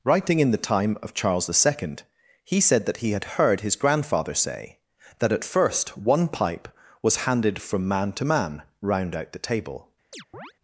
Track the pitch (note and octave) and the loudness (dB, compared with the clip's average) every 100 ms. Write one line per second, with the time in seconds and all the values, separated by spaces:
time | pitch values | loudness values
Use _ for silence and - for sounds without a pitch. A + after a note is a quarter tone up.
0 | B2+ F3 F#3+ E3 C#3 G#2+ - G#2 G#2 G#2+ | 2 2 2 2 4 2 2 2 2 -2
1 | - - G#2 F2+ - - D3 C#3+ E2+ C#2+ | -6 -2 0 0 2 2 2 0 -8 -8
2 | - _ _ _ _ F#3+ - B2 G#2+ - | -16 _ _ _ _ 2 4 4 2 -2
3 | A2+ G#2 - - C#3+ G2 G#2+ - C#3 D3+ | -2 -2 -4 0 2 2 0 0 2 0
4 | C#3+ E2+ D#2+ D2 - A1+ A1 - _ _ | 0 -2 0 -2 -4 -6 -12 -20 _ _
5 | - _ A#2 G#2+ - F#3 D#3+ - - - | -20 _ 0 0 0 0 2 0 -6 -4
6 | G#2 D3 E3+ - F2+ E2 - _ - - | 2 2 2 0 -2 -2 -12 _ -20 -2
7 | A2+ - - B2 A2 F#2 - G2 F#2+ G2 | 0 0 0 2 2 0 -4 -2 0 0
8 | G2+ - C#3 D#3 E2+ D2 - _ G2+ G2 | -2 -4 0 0 0 -8 -16 _ -2 0
9 | F2+ D#2+ - - - A2+ D#2 B1+ - _ | -2 -6 -8 -12 -4 -4 -4 -12 -16 _
10 | _ - - - - _ | _ -20 -20 -18 -18 _